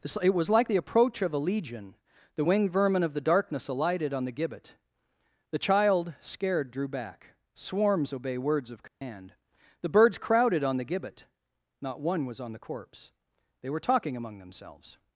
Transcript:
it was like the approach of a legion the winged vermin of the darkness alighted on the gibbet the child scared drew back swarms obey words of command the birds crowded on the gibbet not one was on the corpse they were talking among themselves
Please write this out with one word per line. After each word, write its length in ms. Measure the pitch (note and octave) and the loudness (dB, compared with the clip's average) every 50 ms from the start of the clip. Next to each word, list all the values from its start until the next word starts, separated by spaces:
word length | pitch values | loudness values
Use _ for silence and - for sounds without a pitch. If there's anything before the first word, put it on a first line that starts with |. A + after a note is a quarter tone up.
| - B2+ - - | -6 -6 -4 2
it 120 | F3 F#3 G3 | 2 2 2
was 160 | F3+ E3 D#3+ | 2 2 4
like 200 | G#3+ A3 B3 | 4 4 4
the 100 | - G#3+ | 4 0
approach 440 | F#3 - - - A3+ A#3+ B3+ - - | 0 0 2 4 4 4 4 2 -2
of 120 | G3+ E3+ D3 | -2 0 0
a 60 | C#3+ | 0
legion 560 | C#3+ F3 G#3 A3 E3+ A#2 A#2+ A2 G2+ G2 G2 _ _ _ _ _ _ _ _ | 0 0 -2 -2 -4 -6 -10 -12 -12 -14 -18 _ _ _ _ _ _ _ _
the 100 | - D3 | 0 2
winged 280 | E3 F#3+ G#3+ G#3 F#3 | 4 4 4 4 2
vermin 320 | E3 F#3+ G3+ G3 F#3+ F#3 F3 | 2 2 2 4 4 2 0
of 120 | D#3 C#3+ | 0 -2
the 60 | D3 | -2
darkness 460 | C3 D#3 E3+ G3 F#3 - D#3 C3+ - | 0 2 2 2 2 0 -6 -6 -4
alighted 460 | - C3 B2+ D3+ F3 F3+ F3+ D#3+ C#3+ C#3 | -4 -2 -2 0 -2 0 -2 -2 -4 -2
on 120 | C3 B2+ | -2 -4
the 60 | B2+ | -4
gibbet 440 | A#2+ C3+ D#3+ D3+ A2+ G2+ _ - - _ _ _ _ _ _ _ _ _ _ _ _ _ _ _ | -4 -4 -6 -6 -6 -12 _ -20 -20 _ _ _ _ _ _ _ _ _ _ _ _ _ _ _
the 80 | - | -6
child 560 | D3 - - G3 G3+ G#3 G#3 G3 F3 E3+ E3+ D3 _ | -4 2 2 4 4 6 4 4 2 0 -4 -10 _
scared 480 | - - - _ G3 F#3+ F#3 D#3+ C#3 B2+ | -12 -12 -6 _ -2 0 0 0 -2 -2
drew 180 | A#2 C3 C#3 | -4 -4 -4
back 460 | C#3 C3+ C3 A2+ G2 F#2 _ - - _ _ _ _ _ | -4 -4 -6 -8 -8 -12 _ -20 -20 _ _ _ _ _
swarms 580 | - - - F#3+ G3 G#3+ G3+ G3+ F3 C#3+ C3 C#3 | -16 -12 -6 -2 0 2 2 2 2 0 -2 -4
obey 240 | B2+ B2 C3+ B2+ | -6 -6 -4 -4
words 320 | B2+ B2+ C#3+ D#3 D3 B2+ A2+ | -2 0 0 0 0 -2 -6
of 140 | A#2+ G#2+ - | -16 -16 -16
command 500 | - _ _ C3+ B2+ A2 G2 F#2+ F#2+ - _ _ _ _ _ _ _ _ _ | -20 _ _ -12 -12 -12 -12 -16 -18 -20 _ _ _ _ _ _ _ _ _
the 80 | - E3 | -6 4
birds 300 | D3 G#3 A3+ A#3 F#3 - | 6 8 6 6 4 -2
crowded 440 | - - A3+ A3+ B3 A#3+ F#3 D#3 C#3 | 0 2 4 4 4 4 2 2 2
on 140 | C3+ C3 | 2 0
the 80 | B2+ B2 | 0 -2
gibbet 400 | A#2+ E3 F#3+ C#3 G#2 _ - - _ _ _ _ _ _ _ _ _ _ _ | -2 -6 -6 -6 -10 _ -16 -20 _ _ _ _ _ _ _ _ _ _ _
not 180 | C#3+ C3+ B2 D3 | -8 -8 -8 -4
one 280 | C#3+ E3 F#3 F3 C#3 | -4 -2 -2 -2 -2
was 120 | B2+ A#2 - | -4 -6 -8
on 140 | B2+ A#2 A2 | -10 -10 -10
the 60 | A2 | -12
corpse 520 | - - D3 A#2 F#2+ _ - - - - _ _ _ _ _ _ _ _ _ _ - | -10 -10 -10 -10 -12 _ -20 -20 -20 -20 _ _ _ _ _ _ _ _ _ _ -8
they 80 | C3 | -6
were 80 | D3 D#3 | -6 -2
talking 360 | - - C4 B3 - D#3 B2+ | 2 2 2 2 2 -2 -6
among 220 | A#2+ A#2 A2+ G#2 | -6 -8 -10 -12
themselves 600 | G2 F#2 F2+ - - G2+ F2 D2+ - - - - _ _ _ _ | -14 -16 -16 -16 -14 -14 -16 -18 -18 -20 -20 -20 _ _ _ _